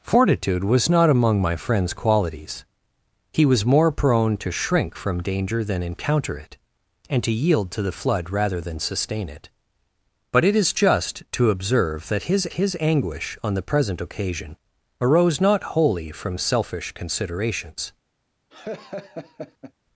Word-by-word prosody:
Fortitude 100 - +3
was 120 +8 +3
not 170 -1 +6
among 115 -7 +4
my 85 -2 0
friend's 95 -1 -1
qualities. 85 -9 -1 0.7
He 155 - +4
was 125 -6 +3
more 150 +6 +5
prone 115 -7 +2
to 95 -2 -6
shrink - - -1
from 90 -3 -4
danger 95 +5 -2
than 95 -4 -3
encounter 135 - -2
it, 75 - -18 0.5
and 125 -4 0
to 115 - 0
yield 115 - +1
to 105 - -4
the 95 -2 -3
flood 85 -3 -2
rather 100 -2 -1
than 80 -1 -8
sustain 105 +3 -3
it; 75 - -17 0.8
but - - +5
it 200 +4 +4
is 210 -6 +3
just 195 -2 +1
to 120 -3 +3
observe 95 -5 -1
that 105 -1 -1
his 190 0 0
his 190 -1 -1
anguish, 140 - -1
on 105 -3 -2
the 95 - -2
present 100 - -1
occasion, 85 -4 -6 0.5
arose 160 +5 +4
not 200 +1 +3
wholly 95 - 0
from 90 +4 -7
selfish - - -2
considerations. 90 +3 -4
105 Hz, 145 wpm, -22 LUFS, 90-145 Hz, 0.8 s, not